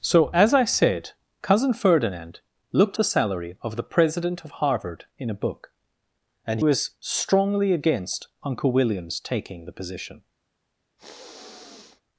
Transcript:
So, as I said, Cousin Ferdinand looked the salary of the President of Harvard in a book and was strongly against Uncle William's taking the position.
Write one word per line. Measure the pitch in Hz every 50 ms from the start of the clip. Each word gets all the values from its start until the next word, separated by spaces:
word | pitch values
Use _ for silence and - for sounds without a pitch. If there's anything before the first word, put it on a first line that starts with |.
So, | - - - 170 156 123
as | - 170 202 233 277
I | 269 247
said, | 220 - - - 113 95 85 - - _ _ _ _ _ _
Cousin | - - 190 220 262 269 233
Ferdinand | - - 190 170 151 123 101 92 85 82 85 - - _ _ _ _ _ _
looked | - 131 202 - -
the | - 214
salary | - - 156 120 101 95 90 85 85 90 _
of | - 120 107
the | 110
President | - _ - - 165 156 151 180 165 175 180 175 -
of | 147
Harvard | - - 151 143 127 107 - 90 85 - - _ _
in | _ 135 117
a | 107
book | - - 110 82 _ - _ _ _ _ _ _ _ _ _ _ _ _ _ _ _ _
and | - 110 123
was | 156 151 139 - - - _ _
strongly | - - - - - - 196 196 196 202 202 202 202 196
against | 185 156 - 165 139 104 90 - - - - _ _ _ -
Uncle | 139 127 - - 135
William's | 120 131 131 113 104 95 85 85 - -
taking | _ - 131 107 - - 98 85 82
the | 82
position. | - - 95 90 92 87 - - - 76 _ _ _ _ _ _ _ _ _ _ _ _ _ _ _ _ - 73 78 76 - - - - - - - - - - - - - - _ _ _ _ _